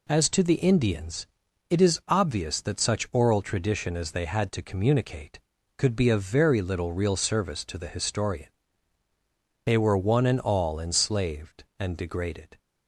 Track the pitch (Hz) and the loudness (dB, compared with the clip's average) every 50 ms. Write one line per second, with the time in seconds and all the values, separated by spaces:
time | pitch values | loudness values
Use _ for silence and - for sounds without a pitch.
0 | _ - 147 160 151 - - - 185 170 165 - - 180 196 175 123 101 82 73 | _ 0 2 2 2 2 2 2 4 4 2 4 6 4 4 4 4 0 -2 -2
1 | 80 80 - - - _ _ _ _ _ _ _ _ _ 180 165 185 175 151 - | -6 -10 -10 -12 -14 _ _ _ _ _ _ _ _ _ 4 6 6 4 4 0
2 | _ - 170 185 202 160 117 101 80 78 - - - 107 104 - - - 110 - | _ 0 2 2 2 2 0 -2 -4 -2 -6 -4 -4 -6 -4 -2 0 0 0 -2
3 | - - - 123 120 120 110 104 - - - 95 85 104 107 - - 92 87 85 | -2 -2 2 2 4 4 4 2 0 -2 -6 -2 -2 -2 -2 -2 -4 -6 -4 -4
4 | 85 80 - 87 85 82 87 107 104 95 - - - - - 92 98 131 151 127 | -6 -6 -6 -6 -6 -4 -2 -4 -4 -4 -6 -10 -10 -8 -4 0 2 2 2 2
5 | - - - 76 73 - - - _ _ _ _ _ _ _ - - 131 113 110 | 0 -4 -12 -14 -16 -16 -20 -20 _ _ _ _ _ _ _ 0 0 0 2 2
6 | 127 120 113 104 98 95 107 139 160 160 131 110 92 87 95 87 87 85 85 92 | 2 4 4 2 0 0 2 2 4 4 2 2 0 -2 -2 -2 -2 -4 -2 0
7 | 101 104 98 90 - - 107 110 95 87 78 - - - - 82 87 85 - 87 | 0 0 0 -2 -2 -2 -2 -2 -2 -4 -8 -10 -10 -12 -12 -12 -12 -10 -8 -6
8 | - - - 104 104 104 92 76 73 _ _ _ _ _ _ _ _ _ _ _ | -6 -4 -4 -2 -2 -2 -4 -6 -10 _ _ _ _ _ _ _ _ _ _ _
9 | _ _ _ _ _ _ _ _ _ _ _ _ _ 120 117 113 110 107 101 98 | _ _ _ _ _ _ _ _ _ _ _ _ _ 0 2 2 4 4 2 2
10 | 92 104 113 120 127 127 127 127 - 110 104 95 87 78 76 78 82 87 85 - | 2 2 2 4 4 2 2 0 0 0 0 0 0 -2 -4 -4 -6 -2 -2 -2
11 | - - 107 101 95 85 76 76 78 - _ - - _ _ _ 98 92 87 82 | 0 0 -2 -2 -2 -2 -6 -8 -12 -18 _ -20 -20 _ _ _ -6 -6 -4 -6
12 | 90 80 - 90 87 85 80 80 80 _ - _ _ _ _ _ _ | -8 -6 -4 -4 -4 -6 -6 -10 -16 _ -20 _ _ _ _ _ _